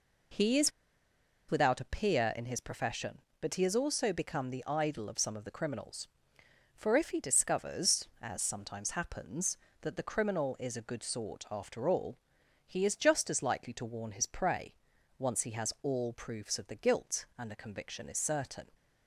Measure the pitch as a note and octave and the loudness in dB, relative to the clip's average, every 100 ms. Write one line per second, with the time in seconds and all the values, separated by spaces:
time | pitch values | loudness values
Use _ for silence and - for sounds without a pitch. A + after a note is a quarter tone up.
0 | _ _ _ - G#3+ C4+ D4+ _ _ _ | _ _ _ 2 4 6 4 _ _ _
1 | _ _ _ _ - D3+ C#3+ C3 - - | _ _ _ _ -2 4 6 4 -2 0
2 | G#3 D3 A2+ - A#2+ B2+ - - A#2 - | 4 4 4 0 -4 -6 -6 -4 -2 -2
3 | A#2 - _ _ D#3 - F#3 G#3+ D4 - | -6 -8 _ _ -4 2 2 4 2 2
4 | A#3 F3 - D#3 B2+ B2+ - D3+ D#3 C#3 | 0 0 -2 -2 -2 -4 -2 0 0 0
5 | G#2 A2 - G#2+ G#2 - D#3 B2 - - | -4 -2 -2 -2 -10 -4 -4 -4 -8 -12
6 | - _ _ - - _ _ - A3 B3+ | -14 _ _ -20 -20 _ _ -4 4 4
7 | E4 E4+ C3+ - - D#3 - D#2 G3 - | 4 -2 2 2 4 0 0 0 2 2
8 | - _ A2+ - - G#2 G2 G2+ G#2 - | 0 _ -8 -4 -4 -4 -8 -8 -4 -4
9 | E3+ - - B2+ F3+ - _ _ D#3 - | -4 -8 -6 -2 -2 -4 _ _ -6 -6
10 | - - G#3+ F#3 C#3 - B2 A#2 A2 A#2+ | -2 2 2 2 0 -2 -4 -6 -6 -6
11 | - B2 G#2 - - G#2 F#2 - C#3 F3+ | -4 -4 -4 -8 -8 -8 -6 -2 2 2
12 | - B2 _ _ _ _ _ F#3 G3+ - | 0 -10 _ _ _ _ _ 0 0 6
13 | D4 D#4 - D#3 C3+ G2 - - A#2 A#2 | 6 6 0 0 0 0 -4 -8 -8 -6
14 | A2+ G2 - - F#3 B2+ - _ _ _ | -8 -4 -4 0 0 0 -4 _ _ _
15 | _ _ B2+ G#2+ A#2+ A2 A2 - D3 B2+ | _ _ 0 0 -2 -2 -4 -2 0 0
16 | A#2+ A#2 - A2+ G#2 - G#2 A#2 E3+ - | 0 -4 -8 -8 -6 -8 -6 0 2 2
17 | - - - - A2+ G#3 A2 F#2+ - - | 0 -6 -6 -12 -10 -10 -10 -10 -10 -10
18 | C#2+ - - D3+ B2+ - - _ _ _ | -6 -4 0 0 -2 -10 -14 _ _ _